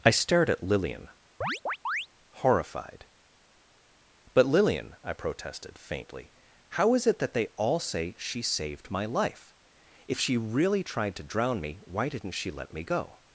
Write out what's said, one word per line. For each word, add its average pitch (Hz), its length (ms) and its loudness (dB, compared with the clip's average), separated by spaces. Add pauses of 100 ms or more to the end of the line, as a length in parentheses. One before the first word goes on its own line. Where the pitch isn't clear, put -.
I 120 60 10
stared 165 400 4
at - 140 0
Lillian, 92 460 0 (1200)
horrified. - 760 0 (1300)
"But 127 100 10
Lillian," 131 580 2
I 87 100 -6
protested, - 680 -8
faintly, 65 520 -10 (380)
"how 214 240 2
is 247 140 2
it 220 100 2
that - 160 -2
they 110 140 0 (100)
all 127 220 0
say 85 400 -4
she - 240 -6
saved - 480 -6
my 101 160 -2
life? - 480 -4 (520)
If 131 120 -2
she 127 180 0
really 147 460 0
tried 104 320 -4
to - 80 -10
drown 113 360 0
me 76 260 -6
why 104 220 -2
didn't 110 300 -6
she - 140 -6
let 67 200 -10
me 80 120 -8
go?" 165 340 -4 (160)